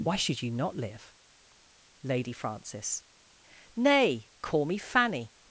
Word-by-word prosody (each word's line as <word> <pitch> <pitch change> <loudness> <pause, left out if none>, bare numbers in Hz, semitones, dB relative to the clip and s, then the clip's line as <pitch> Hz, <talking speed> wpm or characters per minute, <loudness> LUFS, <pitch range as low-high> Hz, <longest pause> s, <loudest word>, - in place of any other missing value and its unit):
"Why 165 +2 +1
should 160 - +1
you 120 -1 -3
not 125 +4 -2
live?" 110 -4 -9 0.9
"Lady 125 -2 -2
Frances" 110 -3 -5 0.7
"Nay, 240 - +5
call 150 -2 +1
me 180 +6 -1
Fanny." 210 - +2
135 Hz, 120 wpm, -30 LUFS, -, 0.9 s, Nay